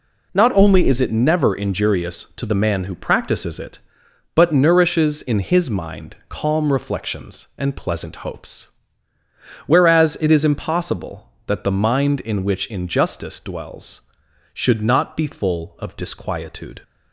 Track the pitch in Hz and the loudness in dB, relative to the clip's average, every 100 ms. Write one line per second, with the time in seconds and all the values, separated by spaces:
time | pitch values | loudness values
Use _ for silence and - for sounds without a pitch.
0 | _ _ _ 185 233 196 202 185 160 120 | _ _ _ 2 4 6 6 8 6 4
1 | 131 110 131 175 127 98 101 95 104 95 | 2 2 2 4 2 2 -2 0 2 2
2 | 85 - - - 107 101 107 98 92 87 | -2 -6 -8 -10 -2 0 2 0 -4 -8
3 | - 202 233 101 85 80 - - _ _ | -2 -2 0 -4 -2 -6 -12 -14 _ _
4 | _ _ _ - 165 147 147 175 175 - | _ _ _ 2 4 4 4 4 2 2
5 | 156 147 - 107 92 180 151 101 82 80 | 0 -2 -2 -2 2 2 2 -4 -6 -12
6 | 78 - _ - 156 156 151 135 - 95 | -14 -18 _ -4 -2 0 0 0 -2 -6
7 | - - - - - - 139 139 - 85 | -6 -10 -10 -14 -14 -6 -4 -4 -4 -4
8 | 85 - - - - - - _ _ _ | -4 -8 -10 -10 -12 -12 -12 _ _ _
9 | _ _ _ _ - - - 175 170 165 | _ _ _ _ -20 -18 2 4 6 4
10 | 160 - 156 151 151 147 - 165 165 92 | 2 2 2 4 4 0 -2 -2 -2 -4
11 | - - _ _ - 104 98 98 107 131 | -6 -14 _ _ -6 -2 0 0 0 2
12 | 143 143 113 104 95 95 - 101 90 127 | 0 -2 -2 -2 -2 -2 -4 -6 -2 0
13 | 170 - - - - 85 78 - - - | 0 -2 -6 -6 -6 -10 -10 -8 -8 -8
14 | _ _ _ _ _ - - 107 110 127 | _ _ _ _ _ -4 0 0 2 0
15 | 156 - 151 - 95 85 82 - 101 - | 0 -6 -6 -2 -2 -2 -6 -10 -12 -6
16 | 90 - - 85 82 - 67 - _ _ | -6 -6 -6 -6 -6 -10 -12 -14 _ _
17 | _ | _